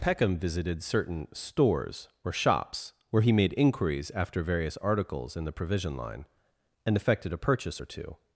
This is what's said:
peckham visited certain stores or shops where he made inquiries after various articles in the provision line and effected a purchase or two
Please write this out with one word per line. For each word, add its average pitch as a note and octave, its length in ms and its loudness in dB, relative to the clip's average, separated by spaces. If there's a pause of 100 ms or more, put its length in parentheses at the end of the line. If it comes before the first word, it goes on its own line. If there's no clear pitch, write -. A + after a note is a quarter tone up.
peckham A2 380 2
visited E2+ 420 -2
certain F2 500 -2
stores - 760 0 (160)
or F2+ 60 -2
shops - 640 -2 (160)
where A2 120 4
he A2+ 120 6
made G2 240 6
inquiries E2+ 540 2
after F2 300 -2
various E2 360 -2
articles F2 580 -2
in E2 80 -4
the D#2 80 -4
provision F2 460 -4
line A#1 260 -8 (640)
and A2 100 2
effected G2+ 380 0
a E2+ 40 -4
purchase - 440 -2
or C#2 60 -10
two - 320 -12 (180)